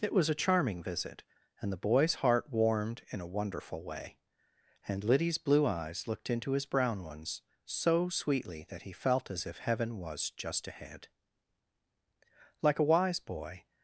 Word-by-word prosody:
It 210 - -1
was 170 -6 +5
a 155 - +2
charming 155 - +2
visit, 90 0 -5 0.4
and 100 - -2
the 95 0 -6
boy's 135 +10 +5
heart 120 +2 +3
warmed 110 0 +1
in 100 - -5
a 90 +1 -9
wonderful 105 -2 -4
way, - - -9 0.7
and 100 0 -3
Liddy's 150 +9 +4
blue 145 0 +4
eyes 85 -5 -3
looked 110 +3 -5
into 120 +3 -1
his 140 0 +1
brown 125 -8 +1
ones 80 -1 -7 0.2
so 170 +1 +2
sweetly 130 - -1
that - - -10
he 95 - -11
felt 130 +7 +1
as 90 -4 -3
if 85 - -9
heaven 115 -1 -1
was 80 -5 -3
just - - -3
ahead. - - -12 1.5
Like 150 0 +3
a 155 0 +3
wise 180 +2 +5
boy 75 +4 -9
115 Hz, 165 wpm, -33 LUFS, 95-150 Hz, 1.5 s, was